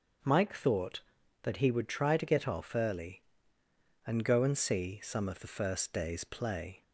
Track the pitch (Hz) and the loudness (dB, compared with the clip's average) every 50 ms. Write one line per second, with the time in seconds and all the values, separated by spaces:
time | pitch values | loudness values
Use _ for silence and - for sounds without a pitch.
0 | _ _ _ _ _ 139 135 170 202 202 - - - 139 110 95 90 95 - - | _ _ _ _ _ 4 4 4 4 2 -4 0 2 2 2 2 0 -4 -8 -12
1 | - _ _ _ _ _ _ _ - 123 104 90 135 131 117 120 117 - - - | -14 _ _ _ _ _ _ _ -6 -6 0 4 2 4 4 2 -2 -2 -2 0
2 | 143 147 156 160 156 - 156 139 - 131 98 87 - - - 117 113 110 98 85 | 2 2 2 2 2 2 2 2 2 0 -4 -4 -6 -4 -2 0 0 0 -2 -4
3 | 82 90 98 - _ _ _ _ _ _ _ _ _ _ _ _ _ _ _ _ | -6 -10 -12 -16 _ _ _ _ _ _ _ _ _ _ _ _ _ _ _ _
4 | _ - 113 117 110 127 123 120 127 139 143 - - - 120 92 90 92 101 104 | _ -2 -2 0 4 4 4 6 4 2 2 0 0 0 0 0 0 -4 -8 -10
5 | - - - 113 101 95 90 - - - - - 107 95 95 92 - - - 104 | -12 -6 -4 -2 -2 -2 -4 -6 -12 -12 -6 -2 -2 -2 0 -2 -4 -4 -2 -2
6 | 80 82 85 82 - _ - - 120 113 98 85 80 87 95 - _ _ | -2 -2 -4 -6 -6 _ -8 -6 -4 -4 -2 -4 -6 -8 -12 -16 _ _